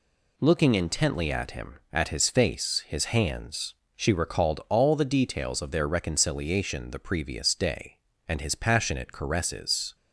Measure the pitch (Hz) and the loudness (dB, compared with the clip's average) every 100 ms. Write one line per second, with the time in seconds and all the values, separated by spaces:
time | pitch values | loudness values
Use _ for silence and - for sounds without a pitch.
0 | _ _ _ _ 135 170 151 104 85 - | _ _ _ _ 4 6 6 4 0 0
1 | 151 - 78 64 62 60 53 - _ 78 | 0 0 -2 -2 -4 -8 -12 -14 _ -2
2 | 80 73 - - 104 - - - - 73 | 0 0 2 4 2 2 -4 -4 -4 -4
3 | - 117 95 62 57 - - _ _ - | 0 2 0 -2 -8 -8 -10 _ _ 0
4 | - 87 82 - 80 76 - 107 143 156 | 2 2 0 2 2 0 0 2 4 4
5 | 135 139 127 - 64 64 71 80 73 85 | 2 2 2 -2 -4 -4 -4 -2 0 0
6 | - 76 - 71 71 98 - 73 60 - | -2 0 0 0 0 0 -2 -6 -8 -10
7 | - 87 67 58 - - 87 60 - _ | -4 -2 -2 -4 -2 0 -2 -4 -12 _
8 | _ _ - 78 76 - - 113 - 67 | _ _ -6 -4 -4 -2 2 0 0 -4
9 | 64 - 69 85 - 50 - - - - | -6 -8 -2 -2 -2 -6 -4 -4 -4 -12
10 | _ | _